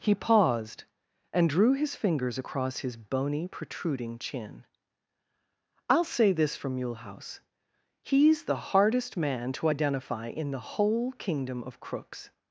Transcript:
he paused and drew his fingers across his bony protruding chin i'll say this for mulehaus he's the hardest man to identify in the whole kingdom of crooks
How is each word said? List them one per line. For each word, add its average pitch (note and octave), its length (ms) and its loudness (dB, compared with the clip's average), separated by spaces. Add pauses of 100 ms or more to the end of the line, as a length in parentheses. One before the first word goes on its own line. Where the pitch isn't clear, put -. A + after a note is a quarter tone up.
he G3+ 140 4
paused C#3 680 2 (460)
and E3+ 160 4
drew G3 260 4
his C4+ 220 -2
fingers C3 440 -2
across C3 400 -4
his A#2+ 180 -6
bony C#3 500 -2
protruding A#2+ 680 -6
chin A#2 480 -10 (1300)
i'll D#4+ 180 4
say G#3 240 2
this D#3 220 0
for C3+ 160 -6
mulehaus A#2 720 -8 (600)
he's D4+ 440 4
the C3 280 -2
hardest A3 420 4
man C3 380 0
to D#3 160 0
identify C3+ 600 0
in C#3+ 240 -4
the - 260 -8
whole A#3 340 0
kingdom C3 540 -4
of - 180 -12
crooks - 480 -10 (220)